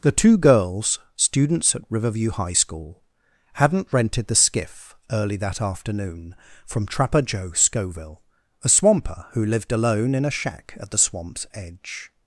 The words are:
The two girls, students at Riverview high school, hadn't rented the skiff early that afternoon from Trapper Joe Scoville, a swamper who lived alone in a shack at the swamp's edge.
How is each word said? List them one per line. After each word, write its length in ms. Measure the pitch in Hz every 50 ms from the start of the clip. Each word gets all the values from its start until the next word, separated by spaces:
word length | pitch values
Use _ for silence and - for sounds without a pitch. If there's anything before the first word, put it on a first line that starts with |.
The 100 | - 147
two 280 | - - - 220 226 190
girls, 580 | 160 147 127 110 92 90 90 101 113 - - - _ _ _
students 600 | - - - - 135 139 147 170 160 - - -
at 80 | 120 107
Riverview 440 | _ 110 113 110 120 107 113 110 113
high 240 | - - 95 87 90
school, 480 | - - - 82 80 80 76 87 _ _ _ _ _ _ _ _ _ _ _ _
hadn't 380 | - 139 143 170 - - _
rented 360 | - 127 117 110 - 123 107 -
the 80 | 113
skiff 580 | - - - - 113 82 - - - - - - _ _ -
early 260 | - 107 104 104 101 95
that 220 | 104 98 92 -
afternoon 760 | 113 98 92 - - - 104 104 101 92 82 82 85 85 92 _ - - - - _
from 220 | - - 113 104
Trapper 340 | - - - 135 123 - 151
Joe 300 | 131 - - 98 92 90
Scoville, 720 | 82 - - - - 117 98 92 85 82 80 78 78 _ _ _ _ _ _ _ _ _
a 60 | - 131
swamper 580 | - - 185 208 214 170 - - - - - -
who 120 | - 120 110
lived 280 | 107 113 113 - -
alone 420 | 123 113 113 120 110 104 113 131 135
in 100 | 131 139
a 60 | 147
shack 460 | - - - 139 - - _ - - -
at 140 | 104 -
the 60 | - 104
swamp's 500 | - - - 90 85 85 - - - -
edge. 600 | - 107 95 85 87 90 - - - - - - _ _ _